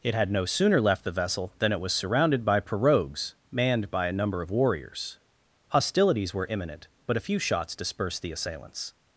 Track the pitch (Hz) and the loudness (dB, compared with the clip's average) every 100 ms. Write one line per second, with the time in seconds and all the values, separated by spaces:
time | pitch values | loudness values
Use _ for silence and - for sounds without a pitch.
0 | 120 110 98 101 92 - 202 170 107 95 | 0 0 2 2 0 2 4 6 4 2
1 | 101 87 90 - 90 _ 110 98 90 - | 0 -2 -2 -4 -6 _ 0 0 -2 -2
2 | 92 120 160 135 107 101 - 101 135 135 | 0 2 2 2 2 2 2 2 4 4
3 | 71 71 - _ _ 123 127 120 101 92 | 2 -6 -10 _ _ -2 0 0 -2 -2
4 | 90 95 104 92 85 110 131 82 50 - | -2 0 -2 -2 -2 0 2 0 -6 -12
5 | - - _ _ _ _ _ 147 - 180 | -12 -14 _ _ _ _ _ 0 2 2
6 | 196 120 95 98 92 107 85 76 - _ | 4 2 0 -4 -2 -4 -4 -10 -18 _
7 | - 117 - 202 - 92 82 - 90 - | -4 -4 -2 -4 0 -2 -2 -6 -8 -4
8 | 92 - 87 78 90 78 - - - _ | -6 -4 -8 -6 -8 -8 -12 -12 -12 _
9 | _ | _